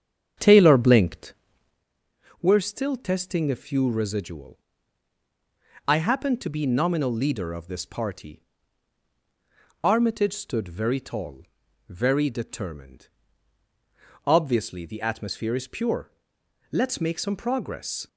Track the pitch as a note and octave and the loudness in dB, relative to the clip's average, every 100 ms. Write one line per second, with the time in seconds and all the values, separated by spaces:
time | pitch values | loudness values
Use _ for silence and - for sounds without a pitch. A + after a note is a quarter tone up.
0 | _ _ _ _ - G#3 E3+ C3+ A#2+ A#2+ | _ _ _ _ 8 10 10 8 8 6
1 | F2 - - - _ _ _ _ _ _ | 6 -2 -20 -20 _ _ _ _ _ _
2 | _ _ _ - F3 G#3 - - C#4 B3+ | _ _ _ -4 2 2 0 -6 -4 -4
3 | - F#3 - E3+ D3+ B2 - C#3 C3 A2 | -4 -4 -2 -2 -2 -2 -2 0 2 0
4 | G#2 G#2 F2+ D#2+ C2+ - _ _ _ _ | -2 -4 -6 -12 -14 -20 _ _ _ _
5 | _ _ _ _ _ _ _ - - D3+ | _ _ _ _ _ _ _ -10 -2 0
6 | E3+ C4+ C#4 B3+ - D3+ C#3 B2 E3+ E3 | 0 -2 0 -2 -4 -4 0 0 0 0
7 | C3 A#2 C#3+ A#2 E2+ E2+ F2 F2+ - - | -2 -2 -2 -2 -6 -8 -8 -10 -8 -6
8 | A2 - D#2 D2+ _ _ _ _ _ _ | -6 -6 -16 -18 _ _ _ _ _ _
9 | _ _ _ _ _ _ _ _ E3+ A3+ | _ _ _ _ _ _ _ _ 0 2
10 | A#3 A3+ G#3 - - A#2 F#2 E2+ A2 C3 | 2 2 -2 -2 -4 -4 -4 -4 -2 -2
11 | - A2 D#2+ C2 - _ _ _ - F2 | -4 -8 -8 -12 -20 _ _ _ -20 -2
12 | B2 C#3+ D3 A#2+ A2 - F#2 D2+ C2+ C2 | 0 2 0 -4 -8 -8 -8 -10 -16 -20
13 | - _ _ _ _ _ _ _ _ _ | -20 _ _ _ _ _ _ _ _ _
14 | - - - E3 C#3+ A#2 - F2+ E2 G#2 | -20 -8 2 2 2 -2 -2 -12 -10 -6
15 | A2 A2 G2+ - A2 B2+ - - A#3+ A2+ | -6 -6 -10 -6 -4 -4 -8 -6 -4 -4
16 | - _ _ _ _ _ _ F#3 B3+ - | -8 _ _ _ _ _ _ -4 -4 -2
17 | E3 E3 - G3 A#3+ C4 C#3 D#2+ - - | -4 -4 -6 -4 -4 -4 -4 -10 -10 -12
18 | - | -12